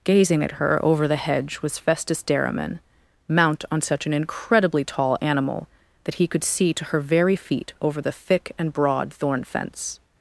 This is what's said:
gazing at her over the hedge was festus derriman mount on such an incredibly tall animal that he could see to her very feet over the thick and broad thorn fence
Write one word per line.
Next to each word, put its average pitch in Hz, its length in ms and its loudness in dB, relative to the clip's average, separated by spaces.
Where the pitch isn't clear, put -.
gazing 185 400 4
at - 100 -4
her 151 300 0
over 151 240 4
the 147 80 2
hedge 143 460 -4
was 151 160 -4
festus - 460 -2
derriman 143 560 -2
mount 160 440 4
on 156 100 0
such - 240 -2
an 156 80 -2
incredibly 156 720 0
tall 135 380 0
animal 143 460 -2
that - 100 -6
he 175 120 2
could 165 160 -2
see 175 300 0
to 156 120 -6
her 160 140 0
very 165 360 2
feet - 480 -4
over 151 200 -2
the 143 120 -4
thick - 440 -2
and 160 160 -2
broad 143 400 0
thorn 139 340 -2
fence - 560 -8